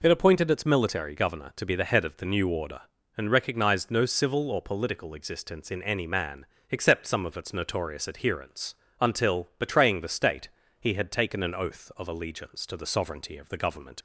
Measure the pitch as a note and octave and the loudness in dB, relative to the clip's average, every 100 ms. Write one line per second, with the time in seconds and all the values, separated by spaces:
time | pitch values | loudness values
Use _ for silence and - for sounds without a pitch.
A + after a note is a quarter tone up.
0 | E3 E3+ F#3+ F3+ E3 D3+ D3+ C#3 A2 F2 | 6 8 8 6 4 2 4 4 4 0
1 | D2+ D2+ F#2+ D#2+ C#2 - F#2 F2+ F#2+ A#2 | -6 0 0 0 -12 -8 -2 -2 4 2
2 | D#2+ - F2+ G2+ F#2 D#2+ D2+ C2 - _ | 2 -6 -2 0 2 0 -4 -10 -16 _
3 | _ - G#2+ B2+ - A#2 G#2 G2 - A2+ | _ -6 2 2 2 0 2 2 2 2
4 | B2 - C#3 C#3+ D3 G2 - G2+ A#2 G#2 | 2 2 2 0 -2 -4 -4 -4 -2 -4
5 | E2+ D#2 - E2 - D#2+ - F#2 F#2+ G2+ | -8 -10 -10 -10 -10 -12 -8 -6 -4 -4
6 | E2 F#2 D#2 C#2 - _ _ C#3 - C3+ | -2 -2 -2 -8 -18 _ _ 0 4 4
7 | - A2 F2 E2+ - F#2+ F2 F#2+ E2 D2+ | 2 -2 -2 -6 -6 -6 -4 -4 -4 -6
8 | - - B2 D#2 C2+ - - - _ _ | -8 -4 -2 -2 -8 -12 -12 -12 _ _
9 | A#2+ A2 A#2 F2+ F2 _ A#2+ D#3 B2+ F#2+ | 0 2 0 0 -4 _ 0 4 4 4
10 | E2 - A#2+ C2+ - _ _ _ A#2 G2 | -4 0 0 -2 -12 _ _ _ -2 -2
11 | F#2+ - A2+ G2+ F2+ F#2 F2+ - - - | -2 -2 -2 -2 -2 -2 -6 -6 -18 -10
12 | F2 E2 E2 D#2+ E2+ - - F2 D#2 G#2+ | -8 -6 -8 -10 -14 -12 -10 -8 -2 -2
13 | F2 D2 - C#2+ D2 E2 F2+ D2+ C2+ - | -2 -8 -10 -14 -12 -4 -4 -4 -16 -16